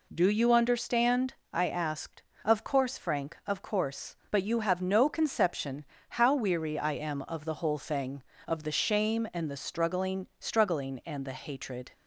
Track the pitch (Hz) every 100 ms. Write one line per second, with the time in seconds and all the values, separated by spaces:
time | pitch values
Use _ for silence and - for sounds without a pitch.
0 | _ 151 185 208 240 233 233 240 - 233
1 | 240 247 254 - _ - 180 175 160 156
2 | - - _ _ - 214 - 269 254 -
3 | - 147 139 - - 196 - 202 143 -
4 | - - _ 208 196 233 214 175 185 202
5 | 294 - 311 - 185 - 143 139 - -
6 | _ - 247 285 208 170 156 151 151 143
7 | 151 143 - 160 147 156 160 147 - 143
8 | 131 139 - - - 160 151 - - 208
9 | 214 226 226 175 160 139 - - 165 180
10 | 190 190 180 _ - 226 196 160 135 135
11 | - 147 135 127 - 135 - 127 127 _